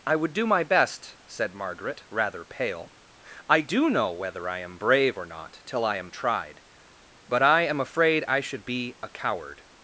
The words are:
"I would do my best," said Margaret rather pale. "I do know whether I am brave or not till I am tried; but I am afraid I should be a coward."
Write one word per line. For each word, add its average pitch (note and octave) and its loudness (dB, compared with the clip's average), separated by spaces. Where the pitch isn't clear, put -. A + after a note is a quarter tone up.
"I D3+ 4
would D#3 -2
do A3 0
my F#3+ 4
best," - 2
said G#2 -4
Margaret G2 -8
rather G2+ -2
pale. F#2+ -6
"I D#3+ 6
do A#3+ 0
know A#2+ 2
whether F2+ -6
I F2+ -4
am F2+ -10
brave B2 4
or F2 -8
not E2 -14
till A#2+ -2
I G#2 0
am F2+ -8
tried; F2+ -4
but B2 2
I D3+ 6
am D3 0
afraid D#3+ 2
I C3+ 2
should B2 -8
be B2 -6
a A2 -12
coward." E2 -6